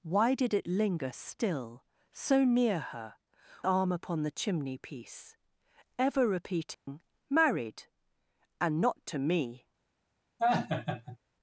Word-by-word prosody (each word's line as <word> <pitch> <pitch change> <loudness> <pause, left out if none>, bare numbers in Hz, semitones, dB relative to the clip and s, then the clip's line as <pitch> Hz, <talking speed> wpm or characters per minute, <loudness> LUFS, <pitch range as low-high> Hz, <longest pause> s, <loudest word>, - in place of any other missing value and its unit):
Why 205 +9 +3
did 255 -5 +1
it 200 - 0
linger 180 -7 0
still, 130 - -5 0.3
so 270 -1 +3
near 240 -7 +4
her, 115 -6 -9 0.5
arm 185 0 +3
upon 170 -2 -3
the 150 - -1
chimney 145 - -2
piece, 130 -3 -13 0.6
ever 260 0 +3
repeating 165 -6 -4 0.3
"Married! 275 - +2 0.7
and 165 -1 +1
not 245 - +1
to 145 - -4
me!" 135 -5 -1
175 Hz, 105 wpm, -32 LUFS, 140-225 Hz, 0.7 s, near